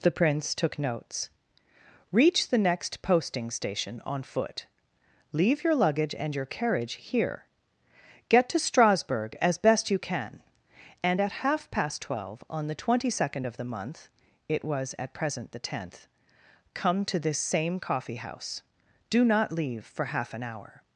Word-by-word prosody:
The 175 - +5
prince 150 -3 +2
took 165 -3 -1
notes." 125 -5 -4 0.8
Reach 315 - +6
the 245 - +3
next 180 -5 +1
posting 135 -10 +1
station 115 +2 -4
on 140 -1 -4
foot. - - -5 0.7
Leave 215 - +3
your 330 -2 +4
luggage 155 - +2
and 150 -1 -4
your 135 -1 -3
carriage 130 - -1
here. 240 -2 -2 0.8
Get 245 +2 +7
to 335 - +2
Strasbourg 200 - +4
as 175 0 +2
best 220 +1 +5
you 195 - +3
can 170 - -5 0.6
and 180 +2 +3
at 200 +1 -1
half 300 +3 0
past 150 0 -2
twelve 110 -4 -7
on 155 -1 -4
the 155 - -3
twenty 245 +7 +1
second 140 - -1
of 120 -1 -6
the 125 - -6
month 125 +5 -9 0.4
(it 155 0 -1
was 135 -3 -3
at 125 +1 -7
present 135 -7 -4
the - - -10
tenth) - - -8 0.7
come 190 +1 +1
to 185 -2 0
this 155 -1 -1
same 170 +4 0
coffee 130 -8 -3
house. 115 - -8 0.5
Do 240 +2 +5
not 220 -3 +4
leave 135 -10 -4
for 150 - -4
half 125 -3 -4
an 110 +2 -7
hour. 115 -4 -11
155 Hz, 160 wpm, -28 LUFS, 130-205 Hz, 0.8 s, Get